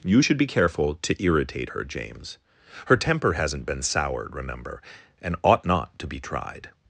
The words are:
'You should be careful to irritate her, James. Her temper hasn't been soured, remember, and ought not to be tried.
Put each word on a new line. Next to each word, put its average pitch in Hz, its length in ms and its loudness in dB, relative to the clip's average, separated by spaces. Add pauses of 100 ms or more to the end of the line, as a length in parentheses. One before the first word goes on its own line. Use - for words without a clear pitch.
'You 92 180 6
should - 180 4
be 135 100 2
careful 78 480 2
to - 280 -4
irritate 69 480 0
her, - 160 -8
James. - 540 -12 (480)
Her 127 100 8
temper 147 380 0
hasn't 73 320 -2
been 67 160 -4
soured, 67 520 -2
remember, 64 480 -10 (400)
and - 200 -4
ought 110 220 6
not 90 340 0
to - 80 -8
be 67 140 -8
tried. - 500 -10 (200)